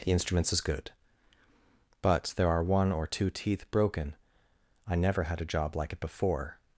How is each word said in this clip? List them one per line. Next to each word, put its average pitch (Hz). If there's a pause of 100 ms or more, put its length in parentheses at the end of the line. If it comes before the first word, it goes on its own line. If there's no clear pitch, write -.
The 92
instruments 87
is 85
good, - (1080)
but 90
there 90
are 82
one 95
or 80
two 95
teeth -
broken; 101 (720)
I 90
never 92
had 82
a 82
job 78
like 76
it -
before." 78 (180)